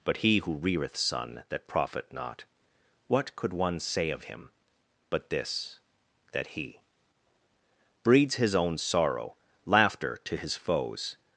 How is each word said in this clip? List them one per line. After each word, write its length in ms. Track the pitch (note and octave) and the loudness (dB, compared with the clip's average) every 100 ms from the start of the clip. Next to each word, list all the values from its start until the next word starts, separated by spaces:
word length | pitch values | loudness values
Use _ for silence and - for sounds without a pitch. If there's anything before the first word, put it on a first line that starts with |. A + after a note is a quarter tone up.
But 140 | - D#2+ | -2 2
he 220 | A2+ G#2+ | 4 4
who 160 | F2 | 0
reareth 420 | D2+ F2 E2+ C#2 - | -2 0 0 -2 -4
son 460 | - B1+ A#1+ A#1+ - | -4 -4 -8 -12 -8
that 180 | D2 - | -10 -2
profit 440 | E2 C#2 C2 - | -2 0 -4 -8
not, 340 | C2 B1 - - _ _ _ _ _ _ | -8 -8 -10 -20 _ _ _ _ _ _
What 280 | B2 C#3 | 0 0
could 180 | - G#2 | -6 -4
one 260 | F2+ F2+ E2+ | 0 0 -2
say 300 | - F#2+ D#2+ | -4 -2 -2
of 160 | C#2 | -4
him 280 | - A1+ - _ _ _ _ _ _ | -10 -16 -18 _ _ _ _ _ _
but 200 | E2 - | -4 -2
this, 500 | D#2 - - - - _ _ _ _ _ | -4 -4 -8 -10 -18 _ _ _ _ _
that 160 | - - | -8 -6
he 320 | - C2 - _ _ _ _ _ _ _ _ _ _ _ _ | -8 -12 -14 _ _ _ _ _ _ _ _ _ _ _ _
Breeds 320 | A2+ C3+ C#3+ - | 6 6 6 2
his 180 | A2+ | 2
own 240 | F#2+ F2 E2 | 2 2 -2
sorrow, 580 | - F2+ D#2 B1 A1+ - _ _ - | 0 2 2 0 -6 -12 _ _ 4
laughter 540 | G#2 G#2 - C2 - - | 6 6 2 -6 -6 -6
to 100 | D#2+ | -6
his 180 | D2+ - | -4 -6
foes 600 | - D#2+ A#1+ G#1+ - - _ | 0 0 0 -6 -12 -12 _